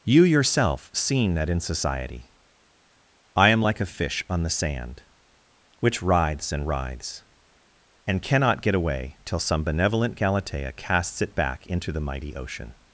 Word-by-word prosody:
You 150 +10 +8
yourself 140 - +3
seen 115 -10 +2
that 80 -1 -1
in 85 -1 0
society 65 -8 -4 1.0
I 95 +2 +9
am 110 0 +5
like 110 -1 +1
a - - -2
fish 85 - -3
on 90 -2 -1
the 80 - -3
sand, 70 -7 -3 0.8
which 120 -3 +1
writhes 80 -5 +1
and 75 0 -4
writhes, 65 -5 -6 0.8
and 95 -2 -1
cannot 135 -5 +3
get 105 - +2
away 70 -8 -2
till - - -3
some 80 - 0
benevolent 100 +10 +1
Galatea 95 -9 -2
casts 90 -1 -1
it - - -3
back 65 - -2
into 90 0 -4
the 80 - -5
mighty 75 0 -7
ocean. - - -10
85 Hz, 155 wpm, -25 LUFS, 75-105 Hz, 1.0 s, I